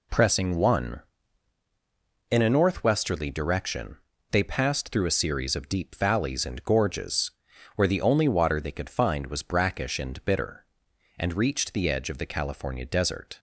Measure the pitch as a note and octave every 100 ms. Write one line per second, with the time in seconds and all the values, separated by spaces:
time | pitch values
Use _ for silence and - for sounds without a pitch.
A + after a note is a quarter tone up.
0 | _ - A2 - F#2 E2+ G#2+ F2+ A#1+ A1+
1 | _ _ _ _ _ _ _ _ _ _
2 | _ _ _ A#2+ A2+ C3+ F3+ F3+ A#2 G#2
3 | - E2 D2 C2+ D2+ F#2 - C2 G#1+ -
4 | _ _ _ G#2+ G2 - C3+ C#3+ - A2
5 | F2+ - E2+ C#2 C2+ - B1+ G2 - -
6 | G2 A2 D2 C2 C2 B1 - A2 G#2 -
7 | G1+ - - _ _ - - - F#2+ F#2
8 | G2 C#3+ D#3 F2+ D#2+ D2+ D2 - C#2+ -
9 | A#2 D2 C#2 C#2+ - F2 F#2 - - -
10 | C2 C2+ - F#2+ A1 - _ _ _ _
11 | _ - F2 E2+ B2+ - - G#2+ E2 C2+
12 | C2+ C2+ - - C#2+ C#2+ C#2 B1+ B1+ F2+
13 | F#2 - - -